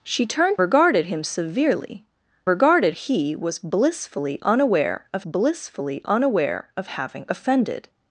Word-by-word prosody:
She 245 Hz, -, -1 dB
turned 345 Hz, -, +1 dB
regarded 300 Hz, -, +5 dB
him 165 Hz, -4 st, -5 dB
severely; 210 Hz, -, -2 dB, 0.4 s
regarded 270 Hz, -, +5 dB
he 155 Hz, -, -2 dB
was 170 Hz, 0 st, -5 dB
blissfully 185 Hz, -, -2 dB
unaware 245 Hz, +8 st, +2 dB
of 195 Hz, +1 st, -5 dB
blissfully 180 Hz, -, -3 dB
unaware 250 Hz, +7 st, 0 dB
of -, -, -6 dB
having -, -, -8 dB
offended. 260 Hz, -4 st, -1 dB
215 Hz, 120 wpm, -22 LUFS, 165-280 Hz, 0.4 s, regarded